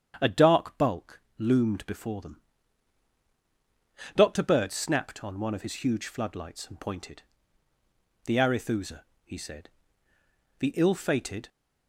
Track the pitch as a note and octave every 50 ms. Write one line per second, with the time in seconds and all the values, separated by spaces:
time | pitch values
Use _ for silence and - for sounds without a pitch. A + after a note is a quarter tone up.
0 | _ _ - - C#3 B2 G2 - D3+ D#3+ E3+ - - - _ _ D3 B2 F#2 E2+
1 | _ - - - _ _ _ - A2 A#2 C3 B2+ A#2+ A2+ G#2 F#2 - - G2+ -
2 | - A#2 G#2+ G2 - G2 G2+ - _ _ _ _ _ _ _ _ _ _ _ _
3 | _ _ _ _ _ _ _ _ _ _ _ _ _ _ _ _ _ _ _ -
4 | - - - - A3 G3 - - F3 - F3 B2 G2 F#2+ - - - - D#3 B2+
5 | - - - - - G#2 F#2 G2 G#2+ A2 G#2+ F#2+ - - - - - C3 A2+ G#2
6 | - - - - A2+ G#2 - F#2 E2 E2 - - - - F#2+ - - G#2 G2 F#2
7 | - - - - _ _ _ _ _ _ _ _ _ _ _ _ _ _ _ _
8 | _ _ _ _ _ - A#2 B2 C3 B2+ B2+ A2 - - A#2 G#2 F#2 - E2 D2+
9 | _ _ _ _ _ _ - F2 - - D#2 D2+ - - _ _ _ _ _ _
10 | _ _ _ _ _ _ _ _ _ _ _ _ B2+ C#3+ - F3 E3 F#3+ F#3+ -
11 | - - D3+ B2 - - G2 G#2 - - _ _ _ _ _ _ _